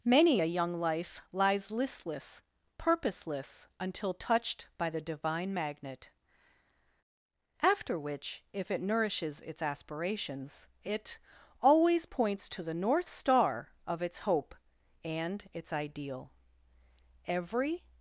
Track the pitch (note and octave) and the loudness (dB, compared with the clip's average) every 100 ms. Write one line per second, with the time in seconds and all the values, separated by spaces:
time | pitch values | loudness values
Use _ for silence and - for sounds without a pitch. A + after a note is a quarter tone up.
0 | A#3+ B3+ E4+ A#3 E3 F3 F3 E3+ E3 D#3+ | 6 8 8 6 4 2 0 0 0 0
1 | F3 - - F#3 G3 G3+ - A3 C4 - | -4 -12 -10 0 2 2 -2 -2 -2 -4
2 | E3+ D3 - - _ _ _ - - E4 | -6 -6 -8 -18 _ _ _ -2 2 2
3 | A3 - - C#3+ C3+ - - _ F#3 - | 0 -4 -6 -6 -6 -16 -20 _ -6 -2
4 | G3 F3+ - A#3 - - - - E3+ D#3+ | -4 -4 2 2 2 -8 -12 -4 -2 -2
5 | D#3 D3+ D#3+ E3 F#3 F#3+ D3+ D3 C#3 C3 | -6 -4 -2 -2 -2 -2 -4 -6 -12 -12
6 | - _ _ _ _ _ _ _ _ _ | -16 _ _ _ _ _ _ _ _ _
7 | _ _ _ _ _ _ F4 G4+ - F3 | _ _ _ _ _ _ 2 2 -2 -4
8 | D3 C#3+ - - _ G3 F3+ F3+ F#3 A3+ | -4 -6 -8 -12 _ -8 -2 -2 0 0
9 | G#3+ - D#3+ D3 - D3+ D#3 C#3+ - D3+ | 0 -2 -4 -6 -12 -4 -4 -4 -8 -4
10 | F3 G#3 - C#3 C#3 - - _ G3+ G#3+ | -4 -4 -6 -8 -10 -14 -20 _ -6 -6
11 | - - _ - - _ B3+ D#4 E4+ D#4+ | -6 -12 _ -20 -20 _ 6 8 6 4
12 | - - G#3+ G3+ - - D#3+ E3 G3 D#4+ | 0 0 0 0 -6 -6 -4 -2 2 0
13 | F4 - - C4 E3 A#2 C3+ _ - E3+ | 0 -4 4 6 4 0 -8 _ -6 -4
14 | F3 - - E3 - - _ _ _ _ | -4 -2 2 2 0 -20 _ _ _ _
15 | D#3+ D#3+ E3 G3+ - E3+ - D3+ D3 D3 | -6 -4 -2 -6 -8 -12 -4 -4 -4 -6
16 | C#3 B2+ - _ _ _ _ _ _ _ | -8 -8 -10 _ _ _ _ _ _ _
17 | _ - - F3+ F3 A#3 C#4 F4 - - | _ -12 -4 -4 0 0 0 -2 -8 -20